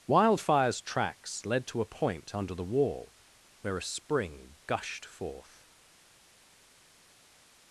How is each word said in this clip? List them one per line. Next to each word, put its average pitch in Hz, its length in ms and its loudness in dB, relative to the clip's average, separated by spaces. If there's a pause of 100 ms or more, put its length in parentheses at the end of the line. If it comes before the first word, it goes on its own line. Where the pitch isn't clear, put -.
Wildfire's 151 720 6
tracks - 640 -4
led 123 220 0
to 117 140 -2
a 107 40 2
point 95 480 -4
under 95 220 -2
the 90 80 -4
wall 92 500 -2 (480)
where 98 160 -2
a 85 60 -4
spring 76 720 -6 (100)
gushed - 400 -6
forth. - 640 -12 (2000)